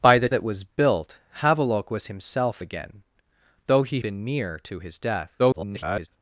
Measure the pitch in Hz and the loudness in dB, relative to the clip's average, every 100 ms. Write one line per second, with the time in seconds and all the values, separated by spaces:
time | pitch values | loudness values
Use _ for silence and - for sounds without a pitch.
0 | 127 123 123 123 107 98 95 - 143 92 | 8 6 4 0 -2 -6 -6 0 2 2
1 | 80 - _ - 151 156 131 107 - 107 | -4 -18 _ -2 0 2 2 0 -2 -8
2 | - 98 - 131 123 - 87 85 - 101 | -6 -8 -4 -2 -2 -4 -10 -10 -12 -18
3 | _ _ _ _ _ _ - 135 135 139 | _ _ _ _ _ _ 2 2 2 -4
4 | 113 98 113 143 95 80 - 92 90 - | -4 -6 -6 -4 -4 -8 -10 -12 -10 -6
5 | 113 101 80 _ 127 - 104 101 - 98 | -4 -4 -6 _ 2 2 -6 -8 -4 -6
6 | 82 _ | -6 _